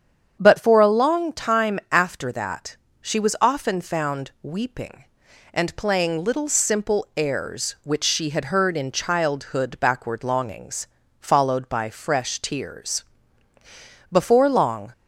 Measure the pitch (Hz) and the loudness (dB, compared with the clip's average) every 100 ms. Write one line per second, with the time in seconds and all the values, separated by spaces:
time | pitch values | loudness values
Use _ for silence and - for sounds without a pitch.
0 | _ _ _ _ 202 - 233 220 208 220 | _ _ _ _ 6 8 6 6 6 4
1 | 277 339 339 - - 226 220 196 _ 170 | 2 2 -2 -6 0 0 0 -4 _ 2
2 | 180 - 127 117 101 87 - - _ _ | 2 -4 -8 -4 -6 -6 -14 -20 _ _
3 | - 226 208 - 233 277 - 185 - 165 | -4 0 0 2 2 2 -2 -4 -4 -2
4 | 151 139 135 _ 143 180 240 - 98 - | -2 -4 -8 _ -10 -8 -8 -8 -12 -14
5 | _ _ _ - - - 170 - 214 190 | _ _ _ -20 -8 -4 -4 -4 -2 0
6 | 170 160 185 277 294 - - 208 208 208 | 0 0 -2 -2 0 0 2 0 0 -2
7 | - - 151 120 87 87 - - 147 147 | -2 -2 -2 -2 -6 -6 -8 -8 -4 -2
8 | - - 156 156 139 190 190 160 135 - | 0 -2 -2 -4 -2 0 0 -2 -4 -6
9 | - 175 156 143 - 139 127 - 131 127 | -2 0 0 -2 -4 -4 -4 0 0 0
10 | - 113 123 127 120 58 - - - _ | -6 -6 -2 -2 -4 -12 -12 -12 -12 _
11 | _ _ - 147 135 131 123 120 110 - | _ _ 2 4 4 0 -2 -4 -6 -8
12 | - 143 120 - - 143 90 - - - | -2 -2 -2 -8 -8 -8 -8 -12 -8 -8
13 | - _ _ _ _ _ - - - - | -8 _ _ _ _ _ -20 -20 -20 -20
14 | _ 180 - 240 277 247 139 113 104 - | _ -2 2 2 4 2 0 -2 -12 -20